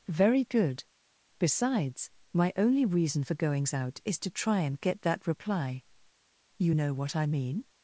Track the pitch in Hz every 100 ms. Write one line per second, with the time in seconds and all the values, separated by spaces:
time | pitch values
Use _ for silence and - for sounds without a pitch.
0 | - 160 202 262 254 240 160 127 - _
1 | _ _ _ _ 165 - 247 247 139 -
2 | - - - 170 175 - 220 269 240 175
3 | 160 147 139 160 151 143 143 135 127 -
4 | - - 185 - 220 208 147 139 180 185
5 | 170 165 - 151 214 196 131 127 _ -
6 | - _ _ _ _ _ 170 156 147 135
7 | 143 165 151 147 127 165 - _